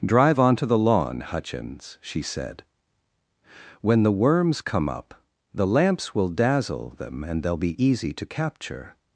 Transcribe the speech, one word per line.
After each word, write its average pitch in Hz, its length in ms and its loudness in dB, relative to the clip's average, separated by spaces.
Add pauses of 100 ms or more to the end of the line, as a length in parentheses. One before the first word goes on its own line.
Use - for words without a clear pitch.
"Drive 131 360 4
onto 127 260 4
the 113 120 2
lawn, 87 440 2
Hutchins," 65 800 -10
she - 200 -6
said. - 420 -10 (1160)
"When 110 220 4
the 107 80 4
worms 151 500 2
come 78 280 -2
up, - 240 -10 (400)
the 92 140 0
lamps 170 480 0
will 95 140 0
dazzle 85 680 -2
them 64 260 -10
and 82 200 -4
they'll 87 140 -2
be 87 260 -4
easy 113 300 0
to - 120 -10
capture." - 680 -10 (200)